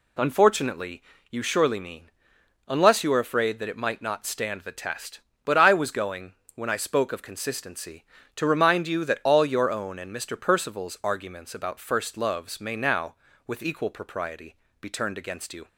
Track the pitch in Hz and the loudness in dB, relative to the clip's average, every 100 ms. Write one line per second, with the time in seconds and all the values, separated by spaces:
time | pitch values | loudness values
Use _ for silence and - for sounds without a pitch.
0 | _ - 135 - 208 208 175 85 90 87 | _ -2 0 8 6 6 -4 -4 -8 -10
1 | _ _ _ 120 117 180 151 107 90 80 | _ _ _ -6 -2 2 2 2 -8 -14
2 | 85 _ _ _ _ _ - 139 190 220 | -20 _ _ _ _ _ -4 6 6 6
3 | 151 131 117 120 113 110 107 104 117 113 | 2 2 2 2 2 0 -6 -2 -4 -2
4 | 113 104 - - 107 98 92 - 92 80 | -6 -6 -6 -4 -4 -4 -10 -8 -8 -8
5 | - - _ _ - 151 160 190 139 120 | -10 -18 _ _ 0 6 8 6 2 -2
6 | 101 92 92 _ - - 117 107 - 143 | -4 -4 -10 _ -20 -6 -4 -2 0 2
7 | 131 110 - 95 - - 95 87 - 80 | 2 -4 -10 -8 -6 -6 -10 -14 -14 -16
8 | _ - _ - 151 156 165 175 170 165 | _ -20 _ -2 2 4 6 4 0 -2
9 | 151 - 131 151 151 127 123 110 95 92 | -2 0 6 6 6 2 2 0 -6 -8
10 | 90 117 - 113 - 180 - 104 90 - | -10 -10 -8 -4 2 2 0 -8 -10 -4
11 | 104 101 92 87 82 - 90 - - 117 | -2 -2 -6 -14 -14 -8 -8 -8 -2 -2
12 | - 110 113 87 85 - 107 110 135 101 | -2 -2 -2 -2 -6 -10 -8 -2 0 0
13 | 82 _ _ _ - 117 165 156 107 - | -2 _ _ _ -10 -6 -6 -4 -6 -6
14 | 98 95 85 80 80 _ _ _ 101 - | -10 -6 -6 -8 -16 _ _ _ -12 -4
15 | 110 95 92 90 - 82 78 | -4 -4 -8 -10 -10 -14 -16